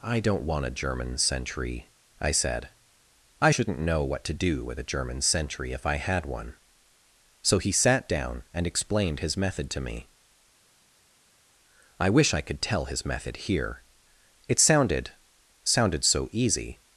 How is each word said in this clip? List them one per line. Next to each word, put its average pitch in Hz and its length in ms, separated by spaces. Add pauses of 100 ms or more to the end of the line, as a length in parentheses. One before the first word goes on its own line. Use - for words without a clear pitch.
"I 117 160
don't 104 260
want 76 200
a 62 60
German 64 480
sentry," 62 720 (280)
I 76 120
said. - 380 (720)
"I 156 120
shouldn't 107 340
know 80 240
what 67 220
to 80 80
do 73 320
with 60 160
a 67 100
German 65 320
sentry 73 500
if - 140
I 76 100
had 90 300
one." 57 300 (840)
So 101 180
he - 120
sat - 360
down 62 340 (100)
and 85 140
explained 90 540
his - 160
method 92 360
to - 80
me. 58 280 (1900)
I 92 120
wish 139 240
I 76 60
could - 200
tell 73 260
his 65 200
method 62 300
here. 65 480 (640)
It 120 100
sounded 107 540 (520)
sounded 90 400
so 67 280
easy. 95 500 (140)